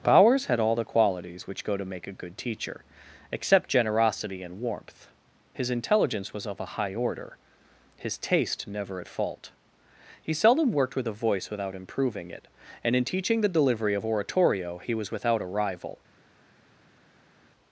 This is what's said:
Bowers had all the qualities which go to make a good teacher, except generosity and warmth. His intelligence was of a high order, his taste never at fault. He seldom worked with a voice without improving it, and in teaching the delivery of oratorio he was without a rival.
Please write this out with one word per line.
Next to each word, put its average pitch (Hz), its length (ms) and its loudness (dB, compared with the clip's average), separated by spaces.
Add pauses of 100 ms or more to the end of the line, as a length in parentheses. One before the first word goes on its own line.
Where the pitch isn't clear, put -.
Bowers 220 420 6
had 120 140 0
all 113 160 2
the 117 80 -2
qualities 90 640 0
which 95 160 -8
go 101 140 -2
to 98 80 -4
make 92 220 -8
a 101 40 -10
good 90 280 -12
teacher, - 460 -8 (480)
except - 360 2
generosity 110 760 0
and 90 180 -10
warmth. - 500 -8 (420)
His 123 180 -4
intelligence 120 640 0
was 104 140 -8
of 101 140 -6
a 95 160 -8
high 98 180 -2
order, 110 420 -4 (600)
his - 200 -6
taste - 480 0
never 98 340 -6
at 87 80 -12
fault. 90 420 -6 (760)
He 156 100 -4
seldom 254 380 6
worked 135 240 2
with 120 120 0
a 107 160 -4
voice 104 260 2
without 98 260 -4
improving 95 540 -4
it, 92 180 -14 (340)
and 120 140 2
in 127 80 2
teaching 190 380 0
the 208 60 2
delivery 123 460 2
of 101 120 -2
oratorio 104 800 0
he 117 100 -2
was 110 180 -2
without 113 300 0
a 92 40 -4
rival. 98 520 -4 (1700)